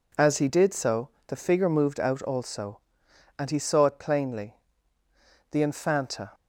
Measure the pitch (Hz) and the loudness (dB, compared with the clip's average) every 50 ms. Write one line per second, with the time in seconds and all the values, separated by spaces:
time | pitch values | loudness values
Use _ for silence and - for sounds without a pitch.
0 | _ _ _ - 147 151 143 - 147 135 - 170 190 196 - - - 123 113 113 | _ _ _ 2 4 4 4 2 -2 2 4 4 4 4 2 -2 0 0 0 0
1 | 123 - _ _ _ - 135 - - - 180 180 190 175 156 151 147 143 139 - | -4 -8 _ _ _ -12 -12 -6 0 0 2 2 2 2 2 2 0 0 0 -2
2 | - 131 131 135 - - 135 127 120 - - - 104 101 104 _ _ _ _ _ | -2 -2 -2 -2 -4 -6 -6 -6 -6 -8 -10 -10 -10 -10 -10 _ _ _ _ _
3 | _ _ _ _ _ _ _ - 143 131 156 147 - - - 151 147 139 - _ | _ _ _ _ _ _ _ -8 -6 -2 -2 -4 -2 2 4 6 6 4 2 _
4 | - - 147 143 139 131 120 107 104 110 _ _ _ _ _ _ _ _ _ _ | -2 -2 0 0 0 -2 -6 -8 -8 -10 _ _ _ _ _ _ _ _ _ _
5 | _ _ _ _ _ _ _ _ _ _ - 151 151 147 143 - - 175 151 143 | _ _ _ _ _ _ _ _ _ _ -2 0 0 0 -2 -4 -2 -2 0 0
6 | 131 - - - 101 101 - _ _ | -2 -4 -8 -10 -10 -14 -14 _ _